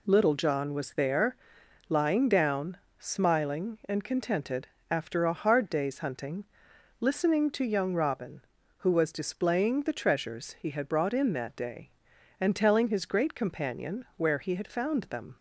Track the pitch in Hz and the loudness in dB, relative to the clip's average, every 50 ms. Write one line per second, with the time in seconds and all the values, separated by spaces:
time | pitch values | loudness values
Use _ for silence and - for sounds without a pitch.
0 | _ 202 190 208 214 160 147 131 - 151 139 139 143 147 143 143 135 - - - | _ 4 4 6 6 4 2 2 0 0 0 0 -2 -4 -4 -6 -6 -4 -2 0
1 | 143 131 135 151 208 254 - _ _ _ - - - _ - _ _ _ 160 151 | 0 2 2 2 0 0 -2 _ _ _ -20 -20 -20 _ -20 _ _ _ 0 2
2 | 151 147 175 233 277 247 202 180 156 147 139 139 147 180 180 - _ _ _ _ | 2 2 2 2 2 4 4 4 4 2 0 -2 -4 -6 -10 -12 _ _ _ _
3 | - - - - 190 175 165 156 151 143 143 156 185 226 220 - - - 202 202 | -12 -8 -2 0 2 4 4 2 2 -2 -2 -4 -6 -8 -10 -12 -8 -4 -4 -4
4 | - - 262 254 - - 220 151 139 - 127 127 - _ _ _ _ _ 165 165 | -2 -2 -4 -4 -2 -2 -4 -4 -2 -4 -6 -6 -6 _ _ _ _ _ -4 -4
5 | 156 - - 175 170 165 170 - - 214 226 254 220 - - 151 143 139 131 - | -2 -2 -2 0 0 0 0 0 2 4 4 4 2 0 -2 -2 -2 -2 -4 -4
6 | - 139 131 - - 139 165 196 202 _ _ _ _ _ - - _ _ _ _ | -6 -6 -6 -6 -8 -8 -8 -10 -10 _ _ _ _ _ -20 -20 _ _ _ _
7 | 226 254 277 - - 330 320 302 302 294 294 - 262 233 214 202 185 190 180 170 | -2 -2 0 2 2 2 4 4 2 0 -2 -2 -2 0 0 0 0 0 0 2
8 | 156 143 131 - 123 131 143 135 _ _ _ _ _ _ _ _ - 185 175 165 | 2 0 0 -2 -6 -14 -14 -18 _ _ _ _ _ _ _ _ 0 4 4 4
9 | 160 156 - - 147 - - _ 180 170 175 180 202 226 254 285 285 311 302 - | 4 2 0 -8 -8 -8 -4 _ 0 2 2 2 2 2 0 0 -2 -2 -4 0
10 | - 202 147 135 - 113 113 113 - - - - - 160 135 151 139 - 160 156 | 2 2 2 2 -2 -8 -10 -10 -12 -14 -16 -8 -8 -6 -6 -6 -4 0 0 0
11 | 165 196 233 262 285 247 165 127 117 110 - - 123 120 113 - - _ _ _ | 0 0 0 0 0 0 0 -2 -4 -6 -6 -6 -8 -6 -6 -10 -16 _ _ _
12 | _ _ _ _ _ _ _ _ 185 202 190 - 214 214 208 220 240 220 220 190 | _ _ _ _ _ _ _ _ 0 0 2 4 4 4 4 4 2 2 0 -4
13 | - _ - 202 269 320 - - 233 180 - - 151 131 120 123 123 139 185 254 | -2 _ 0 0 0 0 -2 -4 -4 -4 -2 -4 -4 -4 -4 -6 -8 -8 -8 -8
14 | 254 _ _ - 165 156 151 135 - 190 180 175 208 - - 247 240 302 311 254 | -10 _ _ -2 0 0 0 0 -2 -4 -4 -4 -6 -8 -6 -6 -4 -2 -2 -4
15 | - - 131 120 104 - - _ | -4 -4 -10 -10 -10 -12 -18 _